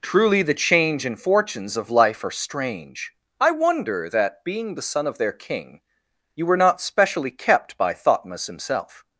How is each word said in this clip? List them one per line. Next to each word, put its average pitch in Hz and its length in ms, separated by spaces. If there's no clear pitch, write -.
"Truly 202 400
the 151 140
change 160 500
and 117 160
fortunes 180 560
of 110 140
life 113 340
are 95 60
strange. 101 840
I 311 120
wonder 294 580
that, 104 340
being 208 300
the 143 80
son 147 240
of 139 120
their 110 160
king, 73 480
you 160 100
were 180 100
not 185 260
specially 160 520
kept - 480
by 90 160
Thotmes 92 520
himself." - 600